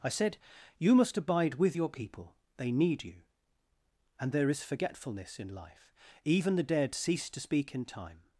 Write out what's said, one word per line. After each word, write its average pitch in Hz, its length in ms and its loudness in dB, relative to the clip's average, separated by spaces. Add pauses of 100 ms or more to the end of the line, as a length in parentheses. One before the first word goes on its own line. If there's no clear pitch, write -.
I 135 60 0
said 208 280 0 (400)
You 202 180 6
must 247 220 6
abide 170 380 2
with 165 220 2
your 165 140 -2
people. 101 460 -12 (220)
They 123 140 -4
need 151 320 2
you. 87 200 -16 (960)
And 131 120 -2
there 143 180 2
is 147 120 -2
forgetfulness 123 760 -8
in 98 100 -10
life. 87 440 -14 (320)
Even 185 320 2
the 170 60 2
dead 143 320 0
cease - 360 -2
to 135 100 -12
speak 143 360 -2
in 127 100 -4
time. 82 420 -14 (140)